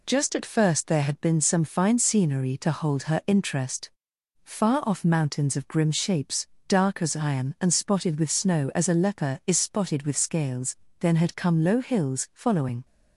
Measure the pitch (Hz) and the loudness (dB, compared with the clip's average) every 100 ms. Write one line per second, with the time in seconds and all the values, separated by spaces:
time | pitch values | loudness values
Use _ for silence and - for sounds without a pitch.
0 | - 254 294 294 - 240 202 151 - 160 | 0 0 0 -4 -2 2 4 2 0 0
1 | 143 147 165 165 - 170 156 - 190 240 | 0 -2 0 2 2 0 0 0 2 2
2 | - 220 165 135 131 131 170 147 156 139 | 2 2 2 0 -2 -2 -2 -2 0 -2
3 | 151 160 - 202 - 139 131 - - _ | 0 -2 2 2 2 -4 -4 -8 -12 _
4 | _ _ _ _ - - 214 277 233 180 | _ _ _ _ -18 0 2 2 0 0
5 | 170 165 151 - 143 143 - 160 156 151 | 2 2 0 0 -2 -2 -2 0 0 0
6 | - 170 - - - - - 196 190 - | -2 -2 -2 -8 -8 -18 0 2 2 0
7 | 165 156 151 135 131 - 180 - - 196 | -4 -2 -2 -2 -4 -2 0 0 0 0
8 | 185 151 160 - 185 165 135 175 175 170 | 0 -2 -2 0 0 0 0 -2 0 2
9 | 196 196 143 131 - 170 - 214 190 147 | 2 0 -4 -4 -2 0 0 -4 -2 -2
10 | 143 139 - 170 139 123 127 - - _ | -2 -4 -2 -2 -2 -4 -6 -10 -20 _
11 | 170 165 170 - 180 165 165 240 247 240 | 2 4 2 0 2 2 4 2 0 0
12 | 135 131 - - 240 185 131 120 - _ | 0 -2 -8 -4 -2 0 -2 -6 -12 _
13 | _ | _